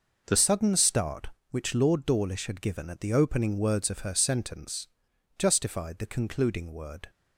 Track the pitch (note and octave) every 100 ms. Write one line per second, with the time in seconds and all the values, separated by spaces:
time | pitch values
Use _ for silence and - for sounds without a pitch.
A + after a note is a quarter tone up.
0 | _ _ - G2+ - G3+ G#3+ F#3+ - A#2+
1 | D#2+ - - - _ B2 - A#2+ C#3 E3
2 | C3+ A#2+ G2 F#2 - F#2+ G#2+ F#2 D#2+ F2
3 | G#2 A#2+ D3+ B2+ A2 G2+ G#2+ G#2+ - G2
4 | G2+ F#2 - B2+ - - - - - _
5 | _ _ _ - F#3+ - A2+ - E2 E2
6 | G#2+ - A2+ - B2+ F2+ E2+ D#2+ D2+ D2+
7 | - _ _